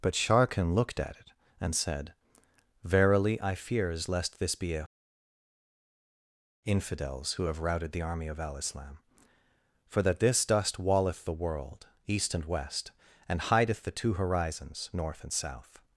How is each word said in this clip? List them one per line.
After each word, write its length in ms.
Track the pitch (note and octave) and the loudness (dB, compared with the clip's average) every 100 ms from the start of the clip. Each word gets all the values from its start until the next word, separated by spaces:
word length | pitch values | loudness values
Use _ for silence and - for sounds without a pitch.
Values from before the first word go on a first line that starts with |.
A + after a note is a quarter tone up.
But 120 | F2 | 0
Sharrkan 600 | - - A2+ B2+ - E2+ | 0 4 6 6 4 4
looked 260 | F#2 B2 - | 4 2 -2
at 160 | - - | -6 -8
it 140 | - _ _ _ | -20 _ _ _
and 160 | F2 | -2
said, 380 | D#2+ - C#2+ C#2+ - _ _ _ _ _ _ | 0 -2 -4 -6 -14 _ _ _ _ _ _
"Verily, 560 | E2+ F#2+ G2 G2+ G#2 A2 | 2 6 8 6 4 0
I 140 | G2 | -2
fears 540 | F#2+ - A#2+ F2+ E2 F2 | -4 -2 0 0 -2 -2
lest 300 | F2 E2+ - | -2 -2 -4
this 160 | F2+ | -4
be 200 | - F2 | -2 -2
a 100 | D#2 D2+ _ _ _ _ _ _ _ _ _ _ _ _ _ _ _ _ _ | -4 -6 _ _ _ _ _ _ _ _ _ _ _ _ _ _ _ _ _
Infidels 680 | A2 G2+ - D2 C#2 C2 C#2 | 0 0 0 -6 -6 -6 -6
who 120 | - | -2
have 160 | F2 D#2+ | -2 -2
routed 320 | E2 E2+ D#2+ | -2 -2 -4
the 100 | E2 | -4
army 260 | E2 E2 D#2 | -4 -4 -6
of 120 | D2+ | -8
Al 160 | D#2 C#2+ | -8 -8
Islam 420 | - D2 C#2 C#2+ _ _ _ _ _ _ _ _ _ | -8 -10 -16 -20 _ _ _ _ _ _ _ _ _
for 160 | G#2+ | 2
that 180 | F#2+ F2+ | 2 4
this 260 | A#2 B2+ | 2 2
dust 340 | - G#2 G2 - | 2 2 2 -2
walleth 460 | F#2 F#2+ F#2 E2+ | 2 4 2 -2
the 80 | - | -6
world, 540 | D#2+ E2+ D2+ C2+ - - _ - | -4 -4 -4 -8 -14 -20 _ -4
east 280 | G2+ - | -2 -2
and 100 | F2 | -4
west, 480 | D#2+ E2+ C#2 - - _ _ _ - | -2 -4 -4 -10 -10 _ _ _ -4
and 120 | F2 | -4
hideth 420 | - A2+ A2+ G#2+ | 4 4 4 0
the 80 | - | -4
two 220 | - A#2 | -2 -2
horizons, 760 | F#2 F#2 F2+ E2 - C#2 - - | 0 0 0 0 -6 -12 -12 -8
north 320 | F#2 D#2+ - | -4 -4 -6
and 80 | D2 | -8
south." 480 | - E2 B1+ - - _ | -6 -6 -10 -16 -20 _